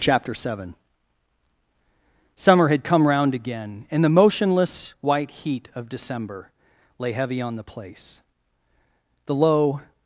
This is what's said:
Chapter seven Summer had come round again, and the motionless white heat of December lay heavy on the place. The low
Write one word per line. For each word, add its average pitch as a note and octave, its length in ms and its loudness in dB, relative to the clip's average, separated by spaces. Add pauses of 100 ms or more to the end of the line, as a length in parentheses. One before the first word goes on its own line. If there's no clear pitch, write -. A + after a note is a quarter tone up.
Chapter B2+ 320 0
seven G2 400 -8 (1600)
Summer F3+ 340 4
had D3 140 0
come D#3+ 240 4
round C#3 280 2
again, A2+ 560 -10
and D#3+ 120 2
the D#3 60 4
motionless F3+ 920 2
white C#3+ 300 -2
heat - 460 -8
of A#2+ 140 -12
December A2 600 -10 (480)
lay B2 140 -4
heavy B2+ 280 -4
on A#2+ 160 -6
the A2 80 -12
place. - 580 -16 (1040)
The C#3+ 80 -2
low D3 460 2 (240)